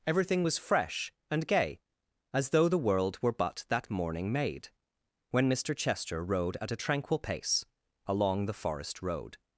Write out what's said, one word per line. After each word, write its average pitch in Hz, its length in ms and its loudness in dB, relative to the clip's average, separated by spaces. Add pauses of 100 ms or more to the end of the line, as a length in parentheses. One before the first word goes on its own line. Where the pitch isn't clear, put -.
Everything 180 380 2
was 165 140 0
fresh - 540 -2 (180)
and 156 180 0
gay, 113 340 0 (520)
as 135 180 0
though 160 180 6
the 165 160 2
world 95 360 2
were 120 120 2
but - 360 -2
that - 220 -2
morning 87 400 -2
made, 117 380 -4 (640)
when 131 180 4
Mister 131 260 0
Chester 90 480 -4
rode 90 380 0
at 107 100 -6
a 117 60 -4
tranquil 147 420 -2
pace - 460 -2 (420)
along 98 380 2
the 101 80 -4
Forest 76 500 -6
road. 78 360 -6 (180)